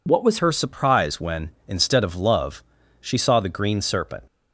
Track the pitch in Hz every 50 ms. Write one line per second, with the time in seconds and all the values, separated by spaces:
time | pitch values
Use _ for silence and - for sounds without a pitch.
0 | _ 160 160 - - 240 214 - 170 170 156 - - 127 - - - 135 131 113
1 | 87 73 - - - 85 82 80 80 80 - _ _ - 101 87 - - - 127
2 | 104 90 85 90 92 110 113 85 67 69 - - _ _ _ _ _ _ _ _
3 | - - - 123 - - 123 117 98 92 85 - 101 104 104 101 95 - - 95
4 | 80 - - - - _ _ _ _ _